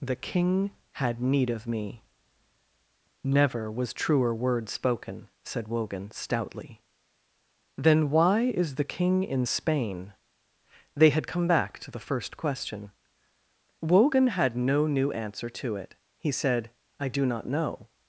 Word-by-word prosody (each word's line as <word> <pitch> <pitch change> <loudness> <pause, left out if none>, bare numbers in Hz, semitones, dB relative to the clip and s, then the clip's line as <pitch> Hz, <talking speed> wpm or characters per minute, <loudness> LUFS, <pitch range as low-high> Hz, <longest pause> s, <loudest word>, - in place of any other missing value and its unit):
The 130 -1 -2
King 185 +7 0 0.2
had 120 -4 -2
need 130 -1 +2
of 115 0 -6
me." 110 -1 -5 1.2
"Never 135 -5 +2
was 125 +2 -3
truer 130 -5 +2
word 120 -1 -1
spoken," 120 +1 -3
said 115 - -6
Wogan, 105 -4 -4
stoutly. - - -6 1.0
"Then 155 -1 +5
why 170 +8 +5
is 180 - 0
the 145 - 0
King 185 +5 +1
in 135 -8 -1
Spain?" 110 - -1 0.8
They 155 +1 +9
had 155 +2 -1
come 175 -1 -1
back 170 -3 +2
to - - -12
the - - -8
first - - -5
question. 110 -9 -5 0.9
Wogan 250 - +6
had 175 - +1
no 140 +5 +2
new 140 -1 +1
answer 115 +1 -6
to 115 -2 -5
it. 95 - -10 0.2
He 150 - -2
said, 120 -4 0 0.3
"I 140 -2 -3
do 140 +1 0
not 120 -3 -2
know." 150 +3 -3
135 Hz, 140 wpm, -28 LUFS, 115-155 Hz, 1.2 s, They